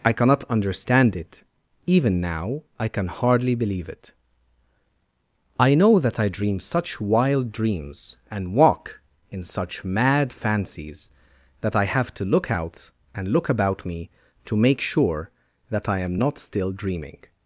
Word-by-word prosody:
I 115 - +4
cannot 135 +4 +3
understand 110 +1 +3
it, 80 - -12 0.4
even 120 - +3
now 90 - -4 0.2
I 110 - -1
can 100 -3 -3
hardly 125 +5 +2
believe 100 -8 -3
it. - - -15 1.5
I 130 +3 +6
know 205 +6 +7
that 120 -7 -1
I 105 -2 +2
dream 100 +1 -3
such 170 -8 -3
wild 120 +4 +2
dreams 95 - -4
and 95 -3 -6
walk 155 +7 +4 0.3
in 95 -2 -9
such 90 0 -5
mad 130 +8 +2
fancies 95 -10 -4 0.5
that - - -2
I - - +4
have - - -1
to - - -5
look - - +1
out 80 0 -5 0.2
and 95 +1 -5
look 165 - +1
about 100 -6 0
me 85 -2 -8 0.4
to - - -4
make 125 +5 +4
sure - - 0 0.4
that - - -3
I 95 - 0
am 90 +1 -3
not 145 +4 0
still 95 -2 -3
dreaming. 95 -7 -7
105 Hz, 150 wpm, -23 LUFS, 95-125 Hz, 1.5 s, know